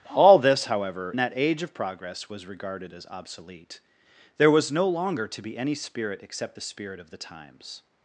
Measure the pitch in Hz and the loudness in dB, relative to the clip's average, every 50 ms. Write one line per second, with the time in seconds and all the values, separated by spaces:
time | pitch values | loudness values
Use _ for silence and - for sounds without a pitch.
0 | _ - - - 160 196 196 170 123 135 139 135 - - 113 104 98 95 85 92 | _ -4 2 8 10 10 10 10 8 4 4 2 0 -2 -2 -2 -2 -6 -6 -8
1 | 92 90 92 127 123 120 120 127 139 156 165 151 175 165 _ - 110 95 95 82 | -8 -6 -2 -2 -2 -2 0 0 0 0 0 -2 -4 -10 _ -6 -6 -6 -6 -10
2 | 95 90 90 - - _ 104 101 90 92 101 87 101 98 95 95 92 87 82 87 | -12 -12 -12 -12 -12 _ -14 -14 -14 -14 -14 -10 -10 -10 -8 -10 -12 -14 -14 -18
3 | 87 - 95 92 85 - - - 85 87 92 82 85 _ - - _ _ _ _ | -16 -14 -14 -14 -14 -14 -18 -16 -16 -18 -18 -18 -18 _ -20 -20 _ _ _ _
4 | _ _ _ _ - _ _ - 151 156 151 156 143 123 139 165 190 190 175 165 | _ _ _ _ -20 _ _ 6 6 8 8 6 4 2 0 0 0 0 0 -2
5 | 180 196 175 135 110 101 - - 104 110 110 117 127 147 147 143 - - _ 123 | -2 -2 -4 -4 -6 -6 -10 -12 -10 -10 -8 -6 -4 -4 -4 -6 -8 -10 _ -6
6 | 113 104 98 - 104 - - - 123 - _ 107 - - - - 104 98 95 87 | -6 -6 -6 -8 -12 -16 -10 -10 -10 -10 _ -12 -12 -12 -12 -12 -12 -12 -12 -14
7 | 87 78 - 90 - - 87 80 76 69 64 _ - - - - _ _ _ _ | -16 _ -16 -18 -16 -16 -16 -18 -20 -20 -20 _ -18 -18 -18 -18 _ _ _ _